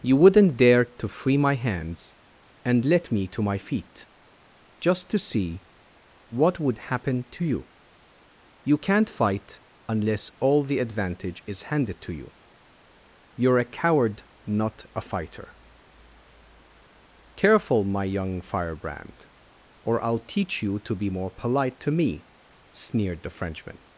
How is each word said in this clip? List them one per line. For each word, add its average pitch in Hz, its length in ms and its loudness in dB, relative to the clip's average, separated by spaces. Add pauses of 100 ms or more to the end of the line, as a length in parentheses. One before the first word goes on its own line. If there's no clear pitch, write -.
You 131 140 4
wouldn't 190 400 8
dare 123 260 8
to - 240 -6
free 135 300 0
my 143 160 2
hands 92 600 -6 (500)
and 123 200 2
let 175 260 2
me 98 160 0
to - 160 -4
my 101 160 0
feet, - 480 -8 (720)
just 175 320 0
to 214 80 0
see 90 420 -4 (680)
what 151 300 0
would 131 180 0
happen 127 540 -4
to - 140 -4
you! 104 220 -2 (960)
You 147 140 2
can't 208 320 0
fight - 500 -2 (280)
unless 107 520 -2
all 143 240 2
the 139 160 -2
advantage 98 680 -4
is - 180 -8
handed 127 380 -4
to 92 120 -8
you. 67 180 -12 (1040)
You're 123 240 4
a 120 60 2
coward 127 580 0 (240)
not 107 480 -2
a 107 60 -6
fighter!" - 560 -10 (1800)
"Careful, 196 480 4
my 98 220 -2
young 95 360 -2
firebrand, 82 840 -8 (560)
or 113 200 -2
I'll 113 180 -2
teach - 420 -4
you 101 160 -2
to - 160 -6
be 98 160 -2
more 92 200 -4
polite 127 500 -4
to 147 100 -2
me," 147 360 -2 (460)
sneered 95 520 -4
the 92 60 -8
Frenchman. - 500 -10 (180)